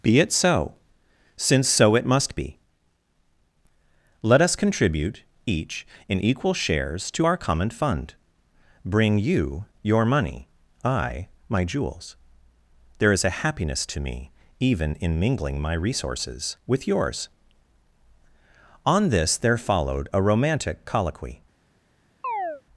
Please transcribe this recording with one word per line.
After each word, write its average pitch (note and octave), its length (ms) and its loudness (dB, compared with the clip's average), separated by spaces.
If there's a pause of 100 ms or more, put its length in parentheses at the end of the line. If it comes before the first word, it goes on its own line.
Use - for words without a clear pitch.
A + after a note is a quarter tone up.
Be A#2 180 6
it F#3 140 2
so! D3 420 0 (640)
since C3+ 300 2
so G#2+ 280 6
it B2 100 2
must B2+ 300 0
be. - 240 -8 (1600)
Let B2 220 6
us F3+ 120 2
contribute, F#2+ 680 0 (240)
each, - 400 -6 (200)
in G2 120 0
equal C3 340 0
shares, D#2 580 -4
to E3 140 0
our E3+ 140 2
common F2+ 340 -2
fund. A2+ 440 -4 (720)
Bring G#2 340 2
you, F2+ 460 -2 (160)
your A2 240 2
money; A2 440 -2 (340)
I, A#2+ 440 -2 (220)
my F#2+ 140 0
jewels. F#2 540 -6 (840)
There G#2+ 140 6
is F#2+ 100 2
a F#2+ 220 -2
happiness F2 420 -4
to - 140 -8
me C2 300 -8 (300)
even E2 380 0
in E2+ 220 0
mingling D2 400 -2
my D#2 120 -2
resources C2 840 -6 (100)
with C3+ 220 -2
yours." - 400 -4 (1600)
On F#3+ 240 4
this E2+ 280 2
there A#2 200 2
followed C#2+ 560 -2
a G2 80 2
romantic A2 640 0
colloquy D#2+ 560 -6 (1400)